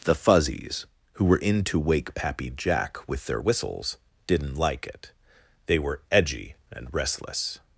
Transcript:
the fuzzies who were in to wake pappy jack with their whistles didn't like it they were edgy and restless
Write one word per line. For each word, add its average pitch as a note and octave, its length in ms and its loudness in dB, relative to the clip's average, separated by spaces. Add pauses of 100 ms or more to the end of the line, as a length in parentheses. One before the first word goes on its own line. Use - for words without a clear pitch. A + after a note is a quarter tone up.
the E2 120 4
fuzzies - 720 2 (260)
who G2+ 120 0
were F2+ 120 6
in G#2 280 0
to E2+ 140 0
wake D2+ 360 0
pappy - 340 -4
jack - 580 -4
with - 200 -6
their A#1+ 120 -2
whistles G#1+ 600 -2 (300)
didn't D2 280 2
like D2 320 0
it - 240 -18 (560)
they E2+ 100 4
were C#2+ 320 -2
edgy C#2 460 2 (160)
and A#1 220 -14
restless - 680 -4 (180)